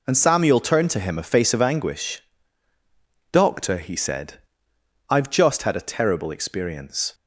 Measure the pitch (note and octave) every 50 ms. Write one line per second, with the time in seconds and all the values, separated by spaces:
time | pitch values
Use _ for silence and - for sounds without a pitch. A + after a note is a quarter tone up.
0 | _ - C3 - - E3+ E3 F3 E3+ D3+ C3 A#2+ - - E3 D#3 E3 F3 - G#2+
1 | F#2 F#2 E2+ E2 E2 - - A#2+ A#2 - - A2+ B2 B2+ D3+ D#3 - D2+ C#2+ -
2 | - - - - _ _ _ _ _ _ _ _ _ _ _ _ _ _ _ _
3 | _ _ _ _ _ _ - F3 G3 - - - - - F#2 F2 E2 - E2+ -
4 | - - C2+ C2+ D2 - - _ _ _ _ _ _ _ _ _ _ _ _ _
5 | _ _ C#3 C#3+ C#3 - - - F3+ D3+ - - - A2 E2+ F2+ - - - -
6 | A#2 G#2 F2+ D#2 E2+ D#2 D#2 - - - - F#2+ F2+ F2 D#2+ C#2+ C#2 C#2 - -
7 | - - - _ _